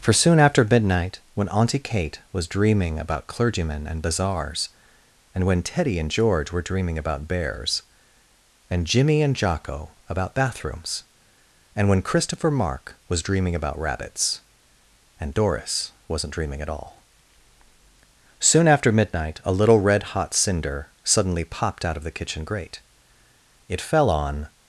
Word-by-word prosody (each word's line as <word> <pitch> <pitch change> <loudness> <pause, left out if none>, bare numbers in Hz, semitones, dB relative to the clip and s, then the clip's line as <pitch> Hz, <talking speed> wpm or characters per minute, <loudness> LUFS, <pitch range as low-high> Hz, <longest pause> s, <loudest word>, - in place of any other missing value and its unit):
For 115 - +4
soon 170 - +7
after 145 -3 +7
midnight, 95 -5 +2 0.2
when 100 -1 -1
Auntie 115 +6 +2
Kate 105 - -5
was 90 -3 -3
dreaming 100 -5 +1
about - - -5
clergymen 85 -11 -2
and 80 0 -7
bazaars, 85 +1 -2 0.7
and 95 - 0
when 90 -2 +2
Teddy 95 - -2
and 80 -1 -4
George 90 -4 +1
were 90 0 -3
dreaming 90 -3 -3
about 75 -1 -5
bears, 90 -2 -2 0.8
and 90 -2 -3
Jimmy 145 - +4
and 140 -3 +2
Jocko 75 - -3 0.2
about 95 +1 -4
bathrooms, 130 -4 -3 0.7
and 105 -1 +2
when 95 -1 +4
Christopher 170 - 0
Mark 125 - -3
was 90 -2 0
dreaming 95 0 -1
about 75 -5 -4
rabbits, - - -2 0.8
and 70 - -8
Doris 105 -2 0 0.2
wasn't - - -4
dreaming 75 -3 -6
at 75 - -8
all 75 -4 -11 1.5
soon 160 +1 +8
after 145 -5 +6
midnight 90 -8 0
a 95 - -1
little 105 +3 +6
red 100 0 +4
hot - - -5
cinder 80 -8 +1 0.2
suddenly 90 -6 +3
popped 80 - -5
out - - -3
of - - -12
the - - -7
kitchen 80 0 -7
grate. - - -8 0.9
It - - -5
fell - - +3
on 75 0 -2
95 Hz, 145 wpm, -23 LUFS, 80-110 Hz, 1.5 s, soon